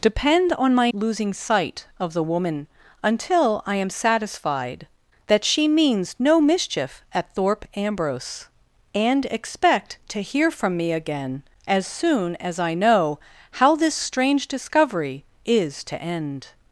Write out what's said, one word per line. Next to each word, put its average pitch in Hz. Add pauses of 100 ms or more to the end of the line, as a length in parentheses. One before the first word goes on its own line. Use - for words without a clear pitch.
Depend 320
on 262
my 240
losing 208
sight - (120)
of 170
the 170
woman 160 (360)
until 226
I 202
am 190
satisfied 165 (400)
that 214
she 302
means 277
no 302
mischief 294
at -
Thorpe 202 (100)
Ambrose; 180 (460)
and 247
expect - (100)
to 208
hear 302
from 190
me 170
again 143 (240)
as 190
soon 208
as 175
I 170
know 175 (340)
how 285
this 311
strange 269
discovery 190 (180)
is 202
to -
end. 156 (220)